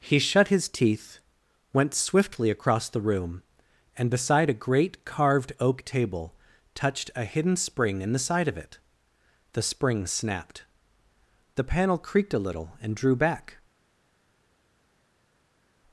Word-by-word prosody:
He 145 Hz, -, +3 dB
shut 170 Hz, +9 st, +6 dB
his 195 Hz, -4 st, +2 dB
teeth, 110 Hz, -3 st, -1 dB, 0.5 s
went 135 Hz, +1 st, +3 dB
swiftly 190 Hz, -, +2 dB
across 110 Hz, +1 st, 0 dB
the 120 Hz, -, -3 dB
room, 95 Hz, -4 st, -3 dB, 0.5 s
and 120 Hz, -1 st, -1 dB
beside 145 Hz, +5 st, +3 dB
a 120 Hz, -6 st, -2 dB
great 145 Hz, +9 st, +1 dB
carved 140 Hz, -1 st, +1 dB
oak 130 Hz, +1 st, 0 dB
table 95 Hz, -11 st, -3 dB, 0.4 s
touched 140 Hz, -1 st, -3 dB
a 125 Hz, -, -4 dB
hidden 155 Hz, -, 0 dB
spring 120 Hz, -, -1 dB
in 100 Hz, +4 st, -4 dB
the 130 Hz, +1 st, 0 dB
side 175 Hz, +2 st, +1 dB
of 145 Hz, -, -2 dB
it. -, -, -15 dB, 0.7 s
The -, -, -2 dB
spring 115 Hz, -9 st, -1 dB
snapped; 95 Hz, 0 st, -4 dB, 0.9 s
the -, -, -1 dB
panel 185 Hz, -1 st, +1 dB
creaked 200 Hz, +5 st, 0 dB
a -, -, +2 dB
little 85 Hz, -4 st, -7 dB
and 110 Hz, -1 st, -5 dB
drew 130 Hz, +4 st, +3 dB
back. 155 Hz, +5 st, -1 dB
130 Hz, 135 wpm, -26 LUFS, 110-150 Hz, 0.9 s, shut